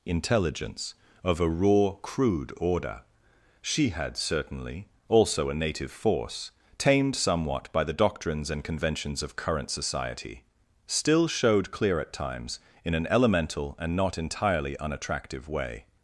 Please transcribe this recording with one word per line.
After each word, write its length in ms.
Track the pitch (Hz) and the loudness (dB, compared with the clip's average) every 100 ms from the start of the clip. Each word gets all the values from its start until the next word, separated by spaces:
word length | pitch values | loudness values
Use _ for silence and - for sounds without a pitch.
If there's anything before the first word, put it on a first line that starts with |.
Intelligence, 880 | - 85 - 117 82 64 55 50 - - _ _ | 0 -2 2 2 2 -2 -8 -8 -12 -14 _ _
of 160 | 92 85 | 0 2
a 80 | 85 | 2
raw, 440 | 82 101 101 101 92 | 4 6 6 4 -2
crude 500 | - - 127 85 64 - | -8 0 2 2 -4 -2
order 460 | 87 85 67 52 _ _ _ _ _ _ | 0 0 -2 -10 _ _ _ _ _ _
she 260 | - - 135 | -4 0 0
had 280 | 82 65 - | 0 -6 -4
certainly, 720 | - 80 - 67 62 76 104 _ _ | -2 -2 -2 -8 -8 -10 -14 _ _
also 440 | 113 98 - 71 | 6 6 2 0
a 20 | |
native 380 | 76 80 76 69 | 0 -2 -4 -8
force, 580 | - - 78 57 - - _ _ - | -2 0 0 -4 -10 -12 _ _ 0
tamed 360 | 143 139 139 | 4 4 2
somewhat 560 | 127 - 85 78 67 - | 0 0 0 0 -4 -2
by 100 | 80 | -2
the 80 | 76 | 0
doctrines 580 | 76 104 - 87 76 73 | 2 2 2 -4 -4 -4
and 140 | 76 | -6
conventions 580 | - 80 80 76 73 71 | -4 -2 -2 -2 -4 -6
of 140 | 73 - | -6 -6
current 340 | - 78 60 | -2 -2 -4
society, 760 | - - 71 62 60 57 53 _ _ _ _ - | -6 -4 -4 -6 -8 -12 -14 _ _ _ _ -6
still 420 | - - 160 165 | -2 4 4 4
showed 420 | - 120 104 90 | 2 4 4 2
clear 300 | - 107 82 | -2 0 0
at 140 | 69 | -2
times 460 | - 67 62 60 - _ _ 85 | -6 -6 -6 -10 -12 _ _ -2
in 80 | |
an 120 | 82 82 | -2 2
elemental 680 | 110 123 87 80 - 71 - | 4 6 4 2 -4 -6 -6
and 160 | 80 | -4
not 240 | 87 95 82 | 0 0 -2
entirely 600 | 80 - 104 85 69 69 | -6 0 0 0 -2 -4
unattractive 680 | 76 69 - 69 - 67 69 | -6 -6 -4 -6 -6 -10 -6
way. 380 | 76 64 55 _ _ | -4 -4 -8 _ _